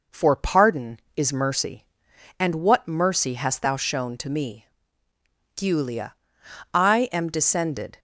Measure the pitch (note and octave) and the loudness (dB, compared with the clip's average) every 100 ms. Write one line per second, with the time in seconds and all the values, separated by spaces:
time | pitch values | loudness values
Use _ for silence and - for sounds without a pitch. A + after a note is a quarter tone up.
0 | _ - E3 C#3 - F#3 A3 D#3+ A#2 A#2 | _ 2 2 2 2 6 6 4 -8 -12
1 | _ - C3+ C3+ C3+ C3 - - _ _ | _ -4 -2 0 -2 -2 -6 -10 _ _
2 | _ _ - _ F#3 D#3+ F3 B3 - D#3+ | _ _ -20 _ -2 0 2 2 2 0
3 | F#3 F#3 C3+ A#2+ C3+ - C#3 C3+ - C#3 | 0 0 -4 -2 -4 -2 -2 -2 -4 -4
4 | B2 A#2+ C3+ D3+ C3 G#2+ _ _ _ _ | -4 -6 -4 -4 -4 -10 _ _ _ _
5 | _ _ _ _ _ - G3 D#3+ B2+ A2+ | _ _ _ _ _ -6 0 0 0 -4
6 | G#2+ _ _ _ - - - F3 F#3+ A3 | -8 _ _ _ -20 -20 -4 2 4 4
7 | B3 F3+ E3 D#3+ D3+ F3 E3 C3 F#2+ - | 2 -2 -2 -2 0 0 -2 -4 -10 -12